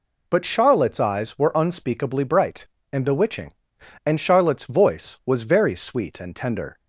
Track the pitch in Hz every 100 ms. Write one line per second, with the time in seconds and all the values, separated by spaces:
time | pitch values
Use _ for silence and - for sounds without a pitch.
0 | _ _ _ 175 - - 254 254 120 -
1 | 110 101 110 - 151 160 165 170 - 117
2 | 131 131 135 170 120 - - _ _ 139
3 | 135 139 117 - 73 _ _ _ - -
4 | - 156 - 185 170 135 - 131 185 82
5 | - - - 131 113 185 180 117 - 127
6 | 87 - 90 85 127 107 71 -